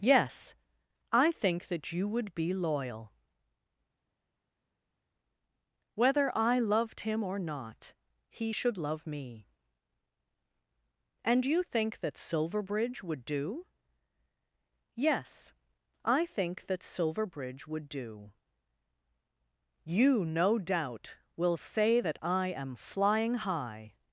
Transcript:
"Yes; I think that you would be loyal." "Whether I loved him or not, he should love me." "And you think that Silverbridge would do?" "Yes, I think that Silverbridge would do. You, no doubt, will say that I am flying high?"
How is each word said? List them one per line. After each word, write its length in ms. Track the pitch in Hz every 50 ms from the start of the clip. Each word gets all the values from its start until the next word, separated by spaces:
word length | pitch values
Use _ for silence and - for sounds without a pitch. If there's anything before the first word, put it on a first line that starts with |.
| 190
"Yes; 520 | 233 277 226 143 120 - - - - - _ _ _ _ _ _ _ _ _ _ _
I 200 | - 240 285 339
think 360 | 320 - - 185 170 175 -
that 240 | - 180 160 - -
you 160 | 165 175 196
would 260 | 208 214 240 226 202 _
be 220 | - 160 170 185
loyal." 580 | 190 175 160 151 143 131 127 113 110 113 104 _ _ _ _ _ _ _ _ _ _ _ _ _ _ _ _ _ _ _ _ _ _ _ _ _ _ _ _ _ _ _ _ _ _ _ _ _ _ _ _ _ _ _ _ _ _ _ _ _ _ _ _ _ _ _ _ _
"Whether 380 | 208 233 262 262 294 277 269 -
I 220 | - 220 233 247 254
loved 420 | 233 208 208 226 233 220 - -
him 200 | - 220 214 220
or 160 | 214 185 190
not, 580 | 202 180 160 151 139 120 110 110 _ - - _ _ _ _ _ _ _ _
he 240 | - - 226 220
should 260 | 214 - - 247 220
love 300 | 185 151 147 156 156 -
me." 400 | 165 147 147 135 123 117 110 107 _ _ _ _ _ _ _ _ _ _ _ _ _ _ _ _ _ _ _ _ _ _ _ _ _ _ _ _ _ _ _ _ _ _ _ -
"And 200 | - 240 254 247
you 200 | 262 302 349 359
think 360 | _ - 226 220 220 - -
that 140 | - 156 -
Silverbridge 840 | - - - - 156 156 170 190 214 196 190 208 214 226 247 247 -
would 240 | - 170 156 135 120
do?" 400 | - 147 139 139 165 233 330 370 _ _ _ _ _ _ _ _ _ _ _ _ _ _ _ _ _ _ _ _ _ _ _ _ _ _
"Yes, 600 | 226 262 311 277 160 131 - - - - - _ _ _ _ _ _ _ _ _ _ _
I 220 | 220 254 302 339
think 400 | - - - 185 170 180 - -
that 160 | - 190 180 -
Silverbridge 840 | - - - 170 156 160 214 220 185 - 147 131 127 127 139 -
would 240 | 151 156 156 151 143
do. 440 | - 139 123 113 107 104 104 98 _ _ _ _ _ _ _ _ _ _ _ _ _ _ _ _ _ _ _ _ _ _ _ _ _ _ _ _ _ _ _
You, 420 | 156 170 196 247 285 269 220 175
no 340 | 160 156 165 175 202 226 226
doubt, 580 | 175 196 190 170 151 127 120 107 - - - _ _ _ _
will 220 | - 170 175 170
say 440 | 160 - - - 220 214 226 233 240
that 180 | 208 165 147 -
I 280 | - 175 185 185 185 185
am 260 | - - 135 135 127
flying 600 | - - - - 196 196 202 214 220 226 233 247
high?" 580 | 226 190 196 175 151 127 117 107 110 110 - _ _ _ _